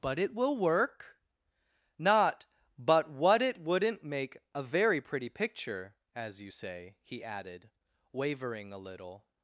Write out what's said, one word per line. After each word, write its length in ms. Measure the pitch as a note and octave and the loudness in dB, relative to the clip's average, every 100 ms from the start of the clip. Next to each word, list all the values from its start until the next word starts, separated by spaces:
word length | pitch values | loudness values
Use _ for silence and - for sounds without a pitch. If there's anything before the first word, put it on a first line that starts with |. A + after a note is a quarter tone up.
"But 180 | C3+ C#3 | -2 -2
it 140 | G3 | -2
will 240 | G#3+ C4 C4+ | 0 0 2
work. 600 | F3 E3+ B3+ _ - _ _ _ _ _ _ _ _ - | 4 4 2 _ -20 _ _ _ _ _ _ _ _ -2
Not 480 | E3+ G#3+ F3+ - - _ _ - | 4 6 4 0 -18 _ _ -4
but 320 | B2+ D#3+ D#3 | 4 4 4
what 320 | C3+ F3 A3 | 2 6 6
it 180 | C4 G3+ | 4 -2
wouldn't 440 | D#3 F3+ A3 G#3+ | 0 2 2 -2
make 340 | D3+ C#3+ C3+ - _ | -6 -6 -6 -10 _
a 80 | C#3+ | -8
very 380 | C3 D#3+ A3 D#3+ | 0 2 4 2
pretty 280 | - C3+ B2 | -2 -6 -6
picture, 680 | - A3+ - - G2 F#2+ _ _ | -6 -6 -6 -8 -8 -10 _ _
as 260 | A#2+ A2+ G2+ | -10 -10 -10
you 100 | G2+ | -12
say," 460 | - G2 F2+ F2+ G2+ | -10 -10 -10 -14 _
he 200 | _ B2 | _ -12
added, 480 | G#2 G2+ F#2 F2 A2 _ _ _ _ | -8 -10 -10 -16 -18 _ _ _ _
wavering 580 | B2 C#3+ C#3 B2+ A2 G2+ | -4 -4 -4 -6 -8 -10
a 60 | G2 | -12
little. 500 | F#2+ F#2 F2+ G2 _ _ | -12 -12 -14 -16 _ _